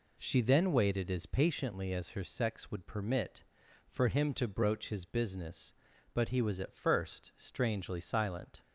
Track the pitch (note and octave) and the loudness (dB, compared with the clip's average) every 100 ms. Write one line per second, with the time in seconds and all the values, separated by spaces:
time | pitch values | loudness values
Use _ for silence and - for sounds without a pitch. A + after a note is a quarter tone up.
0 | _ _ - C3 A2+ C#3 F#3+ C#3 G2+ F#2+ | _ _ 0 2 6 4 6 4 4 2
1 | F2+ F#2 - - E3 - B2 G2 F#2+ F2+ | 0 -2 0 2 2 2 -4 -4 -2 -2
2 | E2+ G2+ F2+ - A#2 - - G2+ - G#2+ | -2 -6 -6 -2 -2 -2 -8 -8 -6 -4
3 | G2+ B2+ F#2 - - _ _ - _ - | 0 0 -2 -8 -20 _ _ -20 _ 0
4 | B2 A2+ D3 B2+ A2+ G2+ G#2 G#2+ - G#2 | 2 4 0 0 -2 2 0 0 -4 -6
5 | F2 A#2 A2+ F#2+ E2 - - _ _ _ | -2 -2 -2 -4 -6 -8 -12 _ _ _
6 | _ - A#2+ B2+ A2 F#2 F#2+ - E3 B2 | _ -2 0 2 0 0 -6 -4 0 2
7 | F#2 - - _ - - A#2+ G#2 F#2 F2+ | 0 -10 -18 _ -12 -2 0 0 -4 -6
8 | - A2+ G#2 F2+ G2+ - _ | -2 -2 0 -4 -10 -18 _